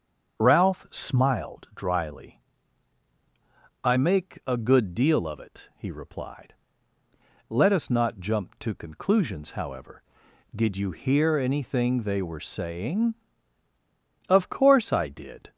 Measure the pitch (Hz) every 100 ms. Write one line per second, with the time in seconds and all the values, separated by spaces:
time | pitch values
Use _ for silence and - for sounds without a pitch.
0 | _ _ _ _ 113 156 190 185 - -
1 | - 120 131 113 - - - - 95 90
2 | 78 69 - _ _ _ _ _ _ _
3 | _ _ _ _ _ _ _ _ 123 127
4 | 151 190 - - - 123 113 131 101 90
5 | 143 147 82 73 - - - _ 101 73
6 | 71 - 57 - - _ _ _ _ _
7 | _ _ _ _ _ 113 185 190 - 120
8 | 117 - 90 107 95 _ 117 98 80 76
9 | - 226 147 82 73 - 76 67 - -
10 | _ _ _ _ _ 104 110 95 98 -
11 | 127 143 160 151 127 143 135 127 123 127
12 | 101 101 87 80 - - 85 85 107 196
13 | 233 220 _ _ _ _ _ _ _ _
14 | _ _ - 190 - - 277 269 - 101
15 | 76 71 147 - -